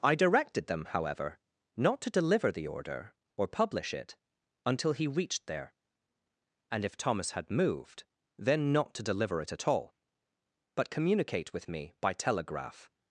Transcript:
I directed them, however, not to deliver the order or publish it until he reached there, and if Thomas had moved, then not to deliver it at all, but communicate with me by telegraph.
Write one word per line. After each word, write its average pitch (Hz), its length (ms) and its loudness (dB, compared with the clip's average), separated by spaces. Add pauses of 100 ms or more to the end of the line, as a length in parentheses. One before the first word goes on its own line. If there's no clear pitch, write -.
I 143 120 6
directed 185 520 4
them, 80 180 -2
however, 76 540 -2 (360)
not 175 260 2
to - 80 -4
deliver 175 420 2
the 82 160 -6
order 71 460 -8 (240)
or 98 100 2
publish - 460 -2
it - 220 -8 (500)
until 131 280 0
he 151 140 0
reached 151 400 -2
there, 73 260 -8 (960)
and 107 140 0
if 98 100 -4
Thomas 107 360 -2
had 85 180 -6
moved, 107 540 -2 (340)
then 143 340 2
not 147 240 2
to 120 80 -8
deliver 98 380 0
it 76 100 -6
at - 160 -2
all, 120 260 0 (840)
but - 140 0
communicate 160 640 0
with - 140 -8
me 78 340 -8
by 98 120 2
telegraph. 78 760 -4 (180)